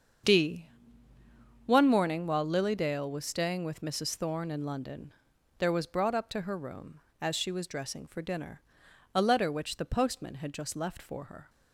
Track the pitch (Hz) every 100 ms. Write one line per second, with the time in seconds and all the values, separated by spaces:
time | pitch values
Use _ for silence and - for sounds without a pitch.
0 | _ _ - 190 156 175 - - - -
1 | - - - - - - - 254 285 220
2 | 170 160 175 151 151 175 202 208 156 147
3 | 143 143 - - 170 180 165 156 156 -
4 | 160 - 160 160 170 151 147 139 131 143
5 | 143 _ _ _ _ _ 175 170 156 180
6 | 208 233 220 214 180 190 131 92 - 151
7 | _ _ 160 160 - 180 175 147 139 -
8 | - - 165 175 - 143 _ _ - -
9 | _ 185 208 247 175 151 151 - 160 -
10 | 254 - - 131 147 143 147 156 170 -
11 | - 147 135 - - _ _